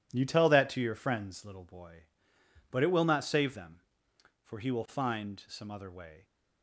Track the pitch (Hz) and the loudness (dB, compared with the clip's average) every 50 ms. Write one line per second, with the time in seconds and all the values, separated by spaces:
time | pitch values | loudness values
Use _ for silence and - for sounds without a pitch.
0 | _ _ - 123 135 135 - 165 165 160 151 139 131 - - 131 123 113 107 - | _ _ -2 -2 -2 2 4 6 8 8 8 8 6 4 -2 -4 -4 -4 -6 -4
1 | - 139 123 107 101 98 90 - - 101 95 95 92 85 92 90 87 85 82 82 | -2 -2 -2 -2 -4 -10 -14 -14 -16 -16 -16 -16 -18 -18 -18 -18 -18 -18 -20 -20
2 | 80 _ _ _ _ _ _ _ _ _ _ - _ _ - 127 139 175 185 165 | _ _ _ _ _ _ _ _ _ _ _ -20 _ _ 0 2 2 4 4 4
3 | 165 165 156 143 127 - - 151 143 131 - 107 87 82 80 87 _ _ _ _ | 4 4 2 0 0 0 0 0 0 0 -4 -10 -16 -16 -20 -20 _ _ _ _
4 | _ _ _ _ _ _ _ _ _ _ 113 104 101 131 127 117 110 - - 143 | _ _ _ _ _ _ _ _ _ _ -14 -8 -4 -4 -4 -4 -4 -6 -6 -4
5 | 135 120 113 107 104 101 98 92 - - - - 107 104 104 101 98 95 87 90 | -2 -2 -4 -4 -6 -10 -12 -14 -16 -18 -16 -14 -12 -12 -12 -12 -12 -14 -14 -16
6 | 87 80 78 80 80 _ _ _ _ _ _ _ | -18 -18 -20 -20 _ _ _ _ _ _ _ _